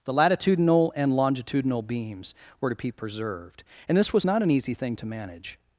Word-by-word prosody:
The 130 - -4
latitudinal 165 +1 +4
and 140 -2 +1
longitudinal 135 -2 0
beams 110 -5 -8 0.3
were - - -1
to - - -4
be 125 - -6
preserved, 105 -5 -9 0.2
and 165 - +3
this 205 - +3
was 215 -4 +2
not 200 +5 +2
an 175 - +2
easy 130 -3 +1
thing 120 -1 -5
to 110 - -12
manage. 95 - -11
130 Hz, 185 wpm, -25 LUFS, 110-165 Hz, 0.3 s, latitudinal